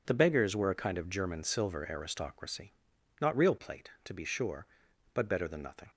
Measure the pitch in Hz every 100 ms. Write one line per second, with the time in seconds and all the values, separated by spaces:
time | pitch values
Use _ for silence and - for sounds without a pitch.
0 | - 123 165 147 104 104 98 92 104 87
1 | 85 95 92 82 80 - 104 80 76 78
2 | 78 - 73 - - - - _ _ _
3 | _ _ 147 120 175 131 - 69 - -
4 | - 95 80 - 117 69 - _ _ _
5 | _ - 104 92 85 78 69 - -